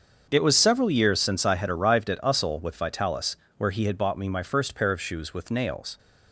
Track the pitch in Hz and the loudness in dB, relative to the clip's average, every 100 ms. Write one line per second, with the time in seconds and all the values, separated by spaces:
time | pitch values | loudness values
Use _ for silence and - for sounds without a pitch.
0 | _ _ _ 143 160 - 214 240 240 127 | _ _ _ 2 4 4 4 4 2 4
1 | 107 90 - 95 104 90 95 85 101 117 | 4 4 0 0 0 0 0 0 2 2
2 | 104 92 135 135 87 76 82 - 82 - | 0 -2 0 0 -2 -4 -6 -6 -6 -2
3 | 98 69 - - _ _ 104 98 104 98 | -4 -2 -6 -8 _ _ -2 0 -2 0
4 | 98 87 98 92 90 139 135 - 101 92 | -2 -2 -4 -4 -2 -2 -2 -2 0 0
5 | - 82 78 90 - 117 117 67 - - | -4 -8 -8 -10 -6 -4 -4 -6 -12 -18
6 | _ _ _ | _ _ _